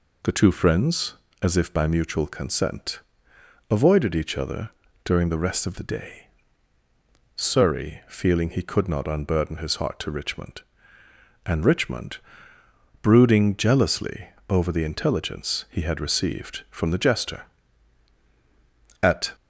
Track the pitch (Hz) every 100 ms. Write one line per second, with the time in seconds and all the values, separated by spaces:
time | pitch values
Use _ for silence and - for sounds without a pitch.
0 | _ _ - - 101 - 87 82 143 170
1 | - - _ _ 92 87 82 80 78 82
2 | 80 - 73 - 67 - 85 - - -
3 | _ _ _ _ - _ _ 107 147 196
4 | 113 80 78 - 67 - 113 _ _ _
5 | - 87 87 80 90 - 98 - - -
6 | - - _ _ _ _ _ _ _ _
7 | _ _ _ - - 139 92 65 76 -
8 | _ - 95 85 85 - - - 92 73
9 | 71 76 73 78 76 78 78 - 73 -
10 | - 73 - - - - _ _ _ -
11 | _ _ _ _ - 80 98 170 - 60
12 | - - _ - - - _ _ _ _
13 | 107 117 123 107 104 95 110 135 113 -
14 | - - - _ - 92 87 82 78 -
15 | 156 95 - - - - - - 80 80
16 | 73 - 85 57 - - - - 82 90
17 | 139 113 - - - _ _ _ _ _
18 | _ _ _ _ _ _ _ _ _ _
19 | 92 - - -